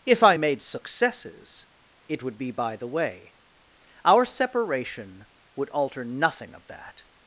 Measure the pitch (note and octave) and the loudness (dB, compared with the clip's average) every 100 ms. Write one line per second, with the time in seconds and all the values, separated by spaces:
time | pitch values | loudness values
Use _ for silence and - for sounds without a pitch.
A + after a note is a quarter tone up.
0 | - A3+ G#3+ E3 D3+ C#3 - - - - | 2 6 8 6 2 0 -4 -6 -2 0
1 | A#3+ - - E2 - - - _ _ _ | 2 0 -4 -10 -6 -6 -8 _ _ _
2 | - D3 B2+ G#2+ B2+ A#2 A#2 A2 A#2+ D3+ | -10 -6 -6 -6 -8 -4 -6 -6 -6 -4
3 | C#3+ F2+ - _ _ _ _ _ - - | -4 -6 -20 _ _ _ _ _ -20 -2
4 | E3 G#3+ B3 - B3+ B3 G#3+ C3 A#2+ - | 6 6 6 0 0 -2 -2 -2 -4 -10
5 | G2+ F#2+ - _ _ - C#3 C#3+ C3+ C3+ | -14 -18 -20 _ _ -8 -6 -2 -4 -4
6 | A#2+ B2+ D#3+ - F#2 - - - - - | -8 -2 -2 -2 -16 -20 -20 -18 -18 -20
7 | - _ | -20 _